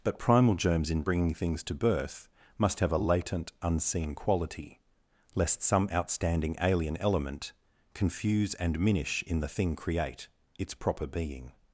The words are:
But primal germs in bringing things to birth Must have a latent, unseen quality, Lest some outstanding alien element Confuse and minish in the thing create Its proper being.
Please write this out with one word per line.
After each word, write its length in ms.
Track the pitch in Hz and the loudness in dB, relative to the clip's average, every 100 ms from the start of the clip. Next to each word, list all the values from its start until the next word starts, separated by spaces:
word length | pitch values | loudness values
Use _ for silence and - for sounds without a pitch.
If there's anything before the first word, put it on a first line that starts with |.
But 140 | 110 - | -2 -2
primal 380 | - 120 123 | 4 6 6
germs 340 | 92 92 82 78 | 6 4 2 2
in 140 | 80 | 0
bringing 300 | 76 87 85 | 2 2 2
things 300 | 80 87 78 | 0 -2 -2
to 120 | - | -4
birth 520 | 73 117 80 71 - - _ - - | 0 2 0 -2 -10 -20 _ -20 0
Must 220 | 104 - | 0 2
have 120 | 87 | 2
a 60 | 82 | 2
latent, 540 | 90 87 - 92 82 _ | 4 2 2 -6 -6 _
unseen 540 | 85 82 - 90 76 | 0 0 0 -2 -4
quality, 640 | 71 - 92 82 - 73 - _ _ _ _ _ | -4 0 0 -2 -8 -12 -16 _ _ _ _ _
Lest 260 | - 85 - | -2 0 0
some 280 | - 98 95 | 0 2 2
outstanding 640 | 85 85 - 85 85 80 - | -2 -2 -2 0 0 0 0
alien 360 | 90 92 78 82 | 0 0 -2 -2
element 540 | 104 92 69 71 - _ _ _ _ | 0 0 -2 -8 -14 _ _ _ _
Confuse 600 | - 92 - 107 104 101 - | -2 -2 0 0 0 0 -2
and 240 | 87 78 | -2 2
minish 420 | 101 95 - - | 2 2 -2 -6
in 160 | - 80 | -2 -4
the 80 | 76 | -2
thing 280 | - 90 76 | -2 -2 -2
create 520 | - 82 71 62 - _ _ - | -2 -2 -4 -8 -18 _ _ -10
Its 160 | 98 | -8
proper 320 | - - - 71 | -4 -4 -2 -4
being. 460 | 85 78 65 62 _ _ | -4 -6 -8 -14 _ _